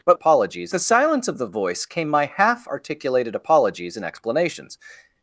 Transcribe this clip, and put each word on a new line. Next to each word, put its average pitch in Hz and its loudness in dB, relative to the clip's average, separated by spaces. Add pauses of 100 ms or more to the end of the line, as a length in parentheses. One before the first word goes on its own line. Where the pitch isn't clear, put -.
But 175 6
apologies 107 2
the 185 -2
silence 262 2
of 147 -6
the 123 -4
voice 95 -4
came 165 -6
my 147 2
half 220 0
articulated 127 -2
apologies 101 2
and 98 -8
explanations. 117 -4 (440)